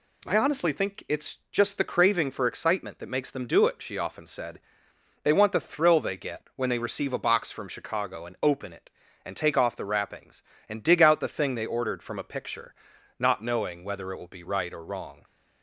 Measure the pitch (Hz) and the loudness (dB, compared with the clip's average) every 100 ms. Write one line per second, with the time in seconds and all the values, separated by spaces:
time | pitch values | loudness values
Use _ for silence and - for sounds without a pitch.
0 | _ _ - 202 262 285 170 139 202 - | _ _ 0 2 2 2 -2 0 -4 -4
1 | - 147 - - _ - 202 - - - | -4 -4 -4 -14 _ 2 2 2 -2 4
2 | 185 180 139 - 123 - 160 185 107 87 | 4 4 -2 0 -2 2 0 0 -4 -12
3 | 104 127 131 135 120 170 214 - - 98 | -6 -6 -6 -8 0 4 4 2 -8 -4
4 | 85 - 82 - 85 82 _ _ _ _ | -4 -6 -14 -10 -10 -12 _ _ _ _
5 | _ _ 147 160 202 185 - - 170 165 | _ _ 2 4 4 2 -4 2 4 4
6 | 107 95 90 87 _ - 127 123 117 - | 2 -6 -8 -10 _ -4 0 0 -2 -2
7 | 143 123 120 113 - - 98 - - 107 | -2 0 2 2 0 -10 -10 -10 -6 -6
8 | 101 87 87 - 151 143 95 85 - _ | -4 -8 -12 2 2 2 -4 -14 -20 _
9 | _ _ - 95 151 139 120 - 101 104 | _ _ -12 -2 2 4 2 0 -2 -2
10 | 101 73 - - _ _ - 110 131 170 | -2 -8 -16 -20 _ _ -12 -4 2 8
11 | 156 156 127 - 143 120 110 113 113 92 | 8 6 0 -2 -2 0 -2 -2 -2 -4
12 | - 104 - 135 - - - _ - - | -6 -8 -6 -8 -8 -12 -14 _ -20 -20
13 | _ _ 123 123 117 120 98 87 92 98 | _ _ 0 0 -2 -2 -2 -6 -8 -6
14 | 95 92 87 92 87 98 87 87 82 98 | -6 -8 -10 -14 -4 -2 -2 -8 -8 -8
15 | 80 73 _ _ _ _ | -8 -14 _ _ _ _